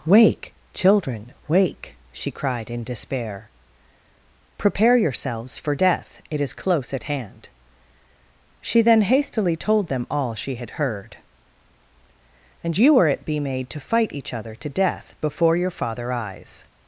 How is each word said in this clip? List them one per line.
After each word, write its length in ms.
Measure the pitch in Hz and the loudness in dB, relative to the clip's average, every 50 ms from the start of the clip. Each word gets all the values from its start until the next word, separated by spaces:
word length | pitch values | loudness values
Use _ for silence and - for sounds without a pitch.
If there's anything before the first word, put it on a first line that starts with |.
| _ | _
"Wake, 500 | 156 185 226 233 156 98 - - - _ _ _ _ - | 6 6 8 8 6 4 0 -12 -20 _ _ _ _ -8
children, 580 | - - 185 214 208 - 139 120 107 107 120 - _ _ | 2 4 4 4 4 2 -2 -6 -6 -10 -14 -20 _ _
wake!" 480 | - 156 190 196 - - - - - - - - - | 0 2 2 2 2 -2 -8 -16 -18 -18 -20 -20 -18
she 200 | - - - 143 | -14 -6 -6 -6
cried 400 | - - - 135 127 117 110 - | -6 -4 -4 -4 -4 -4 -6 -6
in 120 | 117 120 113 | -6 -6 -4
despair; 680 | 127 123 - - _ 139 127 117 110 101 98 107 _ _ _ _ _ _ _ _ _ _ _ _ _ _ _ _ _ _ _ _ _ _ | -4 -4 -4 -2 _ -4 -4 -4 -6 -8 -10 -12 _ _ _ _ _ _ _ _ _ _ _ _ _ _ _ _ _ _ _ _ _ _
"prepare 400 | - - 202 - - 214 240 247 | -2 -2 0 2 4 4 4 4
yourselves 640 | 247 208 147 123 - - 135 117 113 117 127 - - | 4 2 0 -2 -2 -4 -4 -4 -6 -6 -6 -8 -4
for 160 | - 156 147 | -2 -2 0
death 480 | 135 185 185 156 - - - - - _ - | 2 2 2 2 0 -4 -16 -20 -20 _ -8
it 80 | 160 143 | -4 -2
is 140 | 143 135 - | -2 -2 -4
close 400 | - - 196 180 147 127 - - | -4 -2 0 0 0 -2 -4 -6
at 120 | 123 - | -6 -4
hand!" 440 | - 147 139 117 95 120 117 - - _ _ _ _ _ _ _ _ _ _ _ _ _ _ _ _ _ _ _ _ _ _ | -4 -6 -6 -6 -10 -14 -20 -20 -20 _ _ _ _ _ _ _ _ _ _ _ _ _ _ _ _ _ _ _ _ _ _
She 200 | - - - 233 | -10 2 2 4
then 200 | 214 233 226 220 | 6 6 6 4
hastily 560 | 202 180 247 285 277 - - 226 202 180 165 | 4 4 2 2 2 0 -2 0 0 0 0
told 320 | 160 - - 220 214 190 - | 0 0 2 2 2 2 0
them 180 | 139 123 120 _ | -2 -4 -2 _
all 260 | - 147 139 120 113 | -2 -2 -2 -2 -4
she 200 | - - 143 127 | -6 -6 -6 -6
had 160 | 113 123 110 | -6 -8 -10
heard. 460 | - - 151 127 110 101 98 110 - - _ _ _ _ _ _ _ _ _ _ _ _ _ _ _ _ _ _ _ _ _ _ _ _ _ _ _ _ - | -4 -4 -2 -2 -2 -6 -10 -14 -20 -20 _ _ _ _ _ _ _ _ _ _ _ _ _ _ _ _ _ _ _ _ _ _ _ _ _ _ _ _ -4
"And 140 | 170 156 | -2 2
you 200 | 170 233 294 302 | 4 4 6 6
are 120 | 247 175 156 | 6 4 4
at 160 | 139 - - | 2 -2 -2
be 160 | - 151 151 | -4 -4 -4
made 280 | 143 139 131 131 127 - | -2 -4 -4 -4 -6 -6
to 100 | - 143 | -10 -12
fight 320 | - - 226 233 226 - - | -4 -2 0 0 0 0 -4
each 200 | 143 - - - | -10 -8 -6 -8
other 220 | 113 107 113 110 | -8 -8 -10 -12
to 140 | - - 147 | -8 -8 -6
death 460 | 139 185 190 160 101 92 - - - _ | 0 0 0 0 0 -4 -12 -20 -10 _
before 380 | - 151 - - 170 165 165 | -6 -6 0 2 2 2 4
your 140 | 175 175 185 | 2 0 -2
father' 420 | - - 135 117 113 120 120 123 127 | -2 -4 -4 -4 -4 -6 -4 -4 -4
eyes!" 520 | 120 110 101 95 - - - - - - _ _ _ _ | -4 -4 -6 -10 -12 -12 -10 -10 -10 -10 _ _ _ _